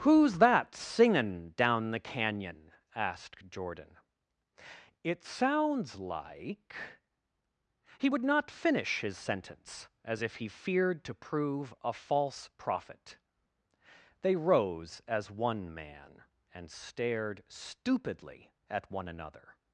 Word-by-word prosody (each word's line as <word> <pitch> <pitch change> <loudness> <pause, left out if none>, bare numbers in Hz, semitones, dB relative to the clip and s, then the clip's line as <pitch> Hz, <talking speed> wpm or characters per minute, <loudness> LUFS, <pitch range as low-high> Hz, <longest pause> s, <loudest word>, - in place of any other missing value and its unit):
"Who's 295 - +8
that 235 +1 +8
singin' 110 - +3
down 115 -1 +3
the 115 - -2
canyon?" 100 - -4 0.2
asked 95 -1 -5
Jordan. 90 -2 -10 1.1
"It 170 +1 -2
sounds 265 - +1
like" 200 - -9 1.2
He 275 - +4
would 275 -2 +1
not 290 +1 +3
finish 325 -6 +1
his 100 -5 -5
sentence 95 0 -7 0.2
as 115 0 -4
if 115 - -3
he 115 - -6
feared 185 - 0
to - - -8
prove 145 -4 -3
a 120 - -1
false 145 +1 -2
prophet. - - -6 1.0
They 185 0 +3
rose 90 - +2
as 105 -1 -2
one 105 -5 -3
man 75 -2 -16 0.3
and 85 -2 -15
stared 110 -4 -4
stupidly 255 -1 -5 0.2
at - - -5
one 95 -3 -7
another. 80 -3 -15
115 Hz, 115 wpm, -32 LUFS, -, 1.2 s, Who's